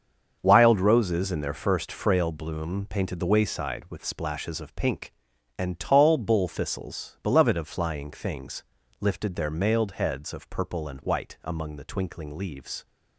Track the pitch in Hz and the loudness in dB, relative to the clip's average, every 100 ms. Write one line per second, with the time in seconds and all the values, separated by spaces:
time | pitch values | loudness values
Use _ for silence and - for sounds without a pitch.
0 | _ _ _ _ 92 107 117 104 98 120 | _ _ _ _ 6 8 8 6 6 4
1 | 95 85 95 82 71 71 101 90 - - | 4 -2 0 -2 -2 -2 0 0 -2 -2
2 | 110 92 82 78 80 78 80 95 98 104 | 2 2 2 -2 -6 -4 -4 -4 -4 -2
3 | 95 87 87 107 104 - 71 58 - 78 | -2 -2 2 2 2 -2 -6 -6 -10 -10
4 | - - 80 76 - 82 78 - 131 - | -10 -6 -4 -4 -6 -8 -8 -2 -2 -2
5 | - _ _ _ _ - 90 87 - 139 | -10 _ _ _ _ -6 -4 -4 4 6
6 | 151 156 101 110 92 - - - - - | 6 4 2 2 2 -2 -6 -6 -10 -12
7 | - _ 107 135 135 85 78 - 82 76 | -14 _ 2 4 4 2 -2 -4 -2 -4
8 | 71 - 98 71 65 - _ _ _ _ | -8 -6 -6 -6 -8 -14 _ _ _ _
9 | 101 - 104 87 76 80 101 113 107 - | -2 0 -4 -2 -2 0 2 2 0 -2
10 | 87 69 73 76 - - 90 85 76 65 | -2 -2 -8 -12 -8 -6 -4 -4 -4 -6
11 | - 78 - - - 82 78 73 71 - | -2 -2 -4 -10 -6 -4 -4 -8 -6 -4
12 | 92 - 76 76 95 67 - - _ _ | -4 -6 -10 -6 -6 -8 -10 -14 _ _
13 | _ | _